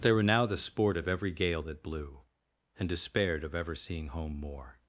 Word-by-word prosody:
They 115 - +7
were 110 -1 +6
now 115 +3 +6
the 100 -3 -1
sport 105 -4 +2
of 85 - -4
every 90 +2 0
gale 85 -2 +1
that 75 -1 -10
blew, 75 -3 -8 0.5
and 90 - -3
despaired 85 -2 +1
of 80 - -7
ever 85 -1 -3
seeing 80 -2 -6
home 80 0 -6
more. 70 -4 -11
85 Hz, 210 wpm, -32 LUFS, 75-95 Hz, 0.5 s, They